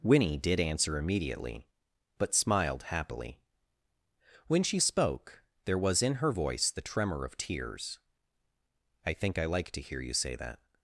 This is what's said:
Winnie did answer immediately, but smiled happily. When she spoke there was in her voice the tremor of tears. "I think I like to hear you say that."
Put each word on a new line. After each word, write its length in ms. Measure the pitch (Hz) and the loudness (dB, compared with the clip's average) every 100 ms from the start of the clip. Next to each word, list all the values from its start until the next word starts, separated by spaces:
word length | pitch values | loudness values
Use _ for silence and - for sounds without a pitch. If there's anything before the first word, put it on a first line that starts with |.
Winnie 340 | 104 143 92 73 | 8 6 6 0
did 220 | 87 90 | 2 2
answer 380 | 80 78 - 76 | 2 0 -2 0
immediately, 680 | 80 98 71 - 62 57 - _ _ _ _ _ | 0 0 -2 -4 -8 -10 -16 _ _ _ _ _
but 160 | 104 | 0
smiled 500 | - - 101 78 65 | 2 2 2 2 -2
happily. 560 | - 82 76 60 60 - _ _ _ _ _ _ _ _ _ - _ | -4 -6 -4 -8 -8 -12 _ _ _ _ _ _ _ _ _ -20 _
When 160 | 165 | 2
she 160 | 190 190 | 2 2
spoke 640 | - - 117 65 - - _ _ | 2 4 2 0 -10 -20 _ _
there 120 | - 92 | 0 2
was 240 | 95 92 | 4 4
in 140 | 123 | 2
her 160 | 135 156 | 2 0
voice 420 | 101 71 62 - | 0 -2 0 -2
the 100 | - | -4
tremor 440 | - - 101 76 65 | -6 -2 -2 -2 -6
of 100 | - | -8
tears. 640 | - 80 60 50 - - _ _ _ _ _ _ _ _ _ _ 87 | -6 -6 -6 -8 -12 -12 _ _ _ _ _ _ _ _ _ _ -6
"I 80 | |
think 240 | 80 101 85 | -2 -2 0
I 80 | 80 | 0
like 260 | 90 87 | -2 -2
to 100 | - | -10
hear 180 | - 67 | -8 -8
you 140 | 64 | -4
say 220 | 58 65 62 | -4 -4 -8
that." 240 | 60 58 _ _ | -10 -12 _ _